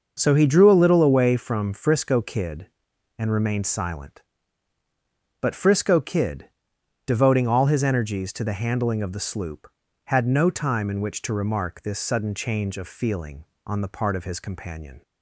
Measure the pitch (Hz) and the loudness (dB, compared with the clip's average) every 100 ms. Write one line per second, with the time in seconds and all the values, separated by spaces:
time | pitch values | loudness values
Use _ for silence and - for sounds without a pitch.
0 | _ - 151 143 147 156 202 190 175 175 | _ -2 2 4 4 8 8 8 6 6
1 | 147 131 123 123 - 110 101 98 - 156 | 6 6 4 0 -2 -4 -2 -2 0 0
2 | - 127 - 113 85 76 - _ _ _ | 0 -2 -2 -6 -6 -8 -14 _ _ _
3 | _ - 110 107 107 104 98 - 87 78 | _ -6 -2 0 0 -2 -4 -4 -4 -6
4 | 71 - _ _ _ _ _ _ _ _ | -12 -20 _ _ _ _ _ _ _ _
5 | _ _ _ _ 120 - 190 202 - 170 | _ _ _ _ -4 0 2 2 2 0
6 | - 180 101 71 - _ _ _ _ _ | 2 -2 -2 -6 -16 _ _ _ _ _
7 | - 117 135 131 123 120 139 147 139 131 | -4 2 4 4 2 2 2 2 0 0
8 | 107 98 92 - 110 92 117 123 120 110 | -2 -4 -6 -4 -4 -4 -2 0 0 -2
9 | 98 98 - 110 85 76 - _ _ _ | -4 -6 -8 -6 -6 -8 -18 _ _ _
10 | - 135 120 135 175 180 147 117 101 101 | -2 0 2 2 2 0 -4 -2 -2 -4
11 | 104 - - 104 101 107 90 - 104 98 | -4 -6 -6 -4 -2 -2 -4 -8 -10 -8
12 | - 120 107 101 - 107 101 95 90 - | -4 -4 -4 -6 -4 -4 -4 -6 -12 -6
13 | 117 98 76 71 - _ - 104 98 - | -4 -4 -6 -14 -20 _ -6 -6 -6 -4
14 | 104 95 92 87 - 90 90 80 73 65 | -4 -2 -6 -8 -10 -10 -12 -12 -14 -18
15 | _ _ | _ _